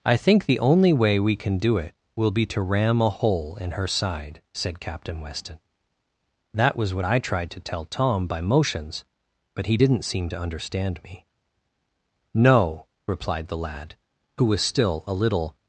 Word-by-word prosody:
"I 120 - +4
think 195 - +5
the 130 -4 +2
only 165 +9 +6
way 110 -7 +4
we 105 +1 +2
can 100 -2 -3
do 115 +3 +2
it 80 -6 -6 0.2
will 110 -1 +1
be 115 +2 +1
to 100 +2 -3
ram 105 +5 +2
a 110 - +4
hole 95 -8 -2
in 90 -1 -7
her 95 +3 -4
side," 80 -5 -3
said - - -5
Captain 80 -3 -9
Weston. 75 +2 -10 1.0
"That - - +3
was 105 -4 -2
what 95 0 -3
I 120 +7 +2
tried 90 -8 -4
to - - -12
tell 85 -3 -7
Tom 115 -1 0
by 85 -1 -5
motions, 85 - 0 0.5
but 100 -1 -6
he 110 +1 +2
didn't 130 -2 +3
seem 90 -3 -3
to 85 - -8
understand 85 +2 -5
me." - - -18 1.1
"No," 110 -9 +5 0.2
replied 80 0 -4
the 85 - -7
lad, 80 -2 -9 0.4
who 125 - +3
was 105 -2 +1
still 95 - +1
a 95 - -3
little 95 -7 -1
95 Hz, 180 wpm, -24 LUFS, 85-115 Hz, 1.1 s, only